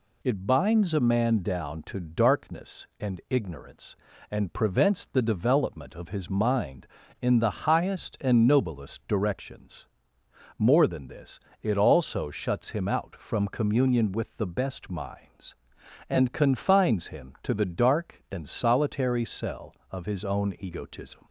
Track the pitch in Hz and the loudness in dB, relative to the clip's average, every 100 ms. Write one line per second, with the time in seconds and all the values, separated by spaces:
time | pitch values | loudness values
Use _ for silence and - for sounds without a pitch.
0 | _ _ 135 101 98 127 196 226 190 156 | _ _ -4 -2 2 2 4 2 2 2
1 | 120 120 117 113 92 90 76 80 - 101 | 4 4 4 2 0 -2 -4 -8 -8 -8
2 | 82 80 117 143 - 82 - - - _ | -6 2 4 4 -2 -12 -12 -20 -20 _
3 | 104 92 _ 127 98 73 62 - - - | -6 -6 _ -2 -2 -10 -12 -20 -20 -20
4 | _ - - 107 101 - 107 92 180 208 | _ -20 -6 -4 -4 0 0 4 2 0
5 | - 131 117 95 101 139 135 - 71 85 | 0 0 0 0 2 2 0 -6 -12 -10
6 | 87 101 87 98 113 131 76 67 - - | -6 -6 -2 0 2 2 -2 -10 -20 -20
7 | - _ 123 120 110 - - 160 180 - | -20 _ 2 4 2 0 2 2 2 -4
8 | - - 135 120 117 147 85 71 69 - | -10 -4 2 4 6 4 2 -8 -12 -16
9 | - 101 104 98 - - - - _ _ | -2 0 0 -2 -10 -18 -18 -20 _ _
10 | _ _ _ _ - - 110 160 131 82 | _ _ _ _ -20 0 4 6 4 0
11 | - 107 - - _ _ 110 101 107 160 | -10 -16 -16 -20 _ _ -2 2 4 4
12 | 165 101 76 - - 104 - 107 92 123 | 2 -4 -4 -6 -4 -4 -4 -4 -2 -2
13 | - - - 107 101 - 104 110 131 123 | -6 -20 -4 -2 -2 0 0 2 2 2
14 | 107 101 110 - 98 87 135 - - 85 | 2 -2 -6 -4 -4 -2 -4 -6 -8 -8
15 | 67 - - _ - - _ _ - - | -8 -12 -20 _ -20 -20 _ _ -20 -20
16 | - 135 131 - 139 131 - 196 180 98 | -4 0 0 2 2 2 4 4 4 0
17 | - 76 67 - - 107 98 87 123 151 | -2 -12 -14 -10 -4 -2 -2 2 2 2
18 | - - _ 90 76 - 120 127 143 - | -2 -20 _ -8 -8 -2 0 2 0 -2
19 | 127 123 113 - 104 - 78 _ _ 95 | -2 -2 -4 -4 -6 -6 -14 _ _ -8
20 | 90 101 98 101 101 92 92 82 71 - | -4 -4 -2 0 0 -4 -8 -8 -10 -12
21 | - - _ | -14 -16 _